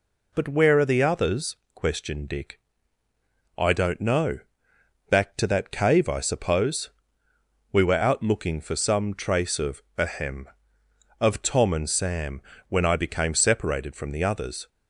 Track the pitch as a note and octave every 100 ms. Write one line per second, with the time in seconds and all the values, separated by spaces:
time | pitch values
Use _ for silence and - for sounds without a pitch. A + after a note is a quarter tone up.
0 | _ _ _ - D#3 C#3+ D#3 D3 C#3 B2+
1 | C#3+ E3+ E2 A2 - - _ - D#2+ D2+
2 | - D2 D2 C#2+ - - _ _ _ _
3 | _ _ _ _ _ - F2+ F2+ F2+ -
4 | G#2+ C3+ D3 C2+ _ _ _ _ _ _
5 | _ G2 G2 - F#2 G2 - - G#2 E3
6 | D3+ C#2 - - - F2 A#2+ D#3+ - _
7 | _ _ _ _ _ _ _ G2+ F2+ F2+
8 | A#2 C3+ A2 G#2 F2 D#2 - D#2+ - G#2
9 | G#2 G2 - F2+ F2+ - D2 C2+ _ -
10 | E2+ - C#2+ C2+ C2+ _ _ _ _ _
11 | _ _ A2+ G2+ - C3 A2 D#2+ D2+ -
12 | F#2 F2 D2 C2+ - - _ F#2+ E2+ E2+
13 | E2+ - D#2+ D#2 A2 A2+ D#2 C#2 C#2+ -
14 | C#2+ D2+ F#2 G#2+ B1 - - _